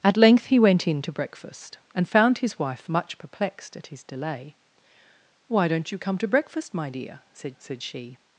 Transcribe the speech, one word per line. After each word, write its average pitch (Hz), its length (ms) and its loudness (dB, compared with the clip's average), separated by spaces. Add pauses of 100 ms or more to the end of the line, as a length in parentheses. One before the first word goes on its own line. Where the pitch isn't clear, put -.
At 196 140 2
length 226 300 8
he 262 120 4
went 190 280 4
in 147 160 -2
to - 80 -6
breakfast, - 640 -12 (160)
and 180 160 -4
found 233 300 4
his - 180 -4
wife 131 320 -6
much 165 300 -6
perplexed - 580 -10
at - 120 -16
his - 160 -18
delay. 139 520 -10 (920)
"Why 196 200 2
don't 160 240 -2
you 196 60 -8
come 190 220 -4
to 226 80 -4
breakfast, 302 460 -2
my 156 160 -6
dear?" 131 300 -12 (140)
said 131 240 -12
said 127 260 -12
she. 123 340 -14 (220)